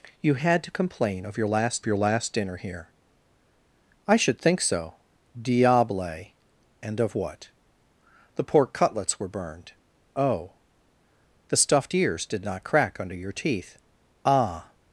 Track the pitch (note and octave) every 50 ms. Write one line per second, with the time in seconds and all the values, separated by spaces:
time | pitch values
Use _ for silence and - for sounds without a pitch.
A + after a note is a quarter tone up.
0 | - - _ _ - D3+ C#3 B2 D3 E3+ F3 F3 - - - - F#3 F3+ - -
1 | B2 G#2 F#2+ F#2 F#2 G2+ G2+ A#2 A2 G#2 G#2+ G#2+ A2+ A#2+ - - - A2+ G#2 G2
2 | G#2 G#2 A2 A#2 - - - A#2 G2+ F#2 F2+ F2 - G2+ F2 F2 E2 _ _ _
3 | _ _ _ _ _ _ _ _ _ _ _ _ _ _ _ _ _ _ _ _
4 | _ - G#3 A3+ - - A#2 - - E3 F3+ F3+ - - - F2 E2 D#2+ - _
5 | _ _ _ _ _ _ _ A#2+ A2 B2 B2 A#2+ B2 B2 B2 A#2+ A#2 A2+ G2+ F#2+
6 | F2+ F2 D#2 D#2+ F2+ - _ _ _ _ _ _ _ _ _ _ - A2 G#2+ G#2+
7 | A#2 G#2 - A2 F2+ D2 - _ - - _ _ _ _ _ _ _ _ _ _
8 | _ _ _ _ _ _ _ - C3+ - - D#3 C3 - - - F3+ - G#2 G#2+
9 | F#2 - - _ G#2 F2+ - G2 F2+ D#2+ D#2 F2 - - - _ _ _ _ _
10 | _ _ _ C#3 C#3 C#3 A2+ E2+ D#2+ F#2+ _ _ _ _ _ _ _ _ _ _
11 | _ _ _ _ _ _ _ _ _ _ - - - - D3+ C#3 - - - F#3
12 | F#3 A#2+ E2 E2 - _ - G2 F#2 G#2 F#2 F#2 _ - - D3+ C3 G2 - -
13 | G2 F2 F#2 F2 F2+ G2 G2 - - E3 A#2+ F#2 - - - _ _ _ _ _
14 | _ _ _ _ _ C3+ C#3 C3+ A#2+ F#2+ E2+ D#2+ - - _ _ _ _